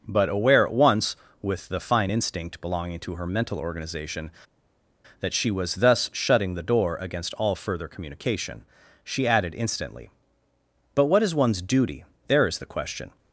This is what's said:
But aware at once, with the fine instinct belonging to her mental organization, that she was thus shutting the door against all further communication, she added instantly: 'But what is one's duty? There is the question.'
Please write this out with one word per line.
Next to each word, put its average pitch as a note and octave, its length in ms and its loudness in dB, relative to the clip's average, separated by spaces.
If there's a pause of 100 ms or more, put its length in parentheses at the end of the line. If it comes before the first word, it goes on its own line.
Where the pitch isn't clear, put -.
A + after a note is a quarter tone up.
But G2+ 220 2
aware A2 360 4
at - 80 -6
once, A#2 420 4 (260)
with F#2+ 280 -4
the F#2 100 -2
fine G#2 320 0
instinct F2+ 500 -4
belonging F2 400 -4
to F2+ 140 -8
her F2 120 -6
mental G2 340 -2
organization, D#2+ 680 -8 (920)
that F#2+ 120 -4
she - 180 0
was F#2+ 260 -2
thus A#2 360 4
shutting G#2 420 2
the E2+ 80 -6
door G2 380 2
against F2 340 -6
all G#2+ 200 0
further E2 340 -6
communication, F2+ 760 -6 (400)
she C3 220 -2
added G#2 280 2
instantly: B1 560 -6 (840)
'But C#3+ 120 4
what G3 160 4
is F3 120 0
one's A2+ 280 2
duty? F#2 420 0 (220)
There C3 220 6
is - 100 -6
the - 80 -12
question.' - 460 -8 (200)